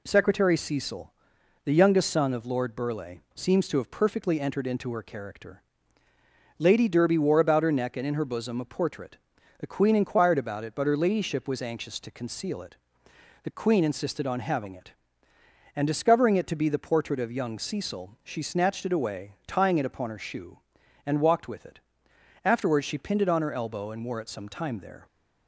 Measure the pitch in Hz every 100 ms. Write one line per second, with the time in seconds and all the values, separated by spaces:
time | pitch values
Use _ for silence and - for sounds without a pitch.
0 | - 202 196 196 190 160 - 143 - 98
1 | 85 _ _ _ _ _ - 151 196 190
2 | - 165 135 123 120 127 123 110 120 107
3 | 87 90 _ - - 190 - 143 117 -
4 | 208 226 - 160 139 139 127 123 127 117
5 | - 113 101 - 90 90 _ _ _ _
6 | _ _ _ _ _ _ 165 226 233 170
7 | 170 165 147 151 156 156 160 143 123 135
8 | 135 147 143 117 117 120 127 - 170 -
9 | 90 - _ _ _ _ - - 208 220
10 | 196 - 175 151 117 107 113 139 143 147
11 | 175 220 185 131 - 127 120 117 - -
12 | - - 120 - 190 107 90 _ _ _
13 | _ _ - _ - - 214 220 156 -
14 | 143 - 135 123 110 139 101 92 - _
15 | _ _ _ _ _ _ _ - 147 147
16 | - 233 240 196 - 156 156 143 - 160
17 | - 135 117 123 120 110 - 208 - 95
18 | 92 - - - 147 175 180 - 185 175
19 | 117 95 101 _ - - 190 170 127 -
20 | 117 110 - 120 87 95 _ _ _ _
21 | - 147 160 165 - 101 - - _ _
22 | _ _ _ _ 185 233 170 147 139 147
23 | - 202 190 165 156 123 113 110 104 110
24 | 117 113 110 - 101 - 160 110 90 87
25 | - _ _ _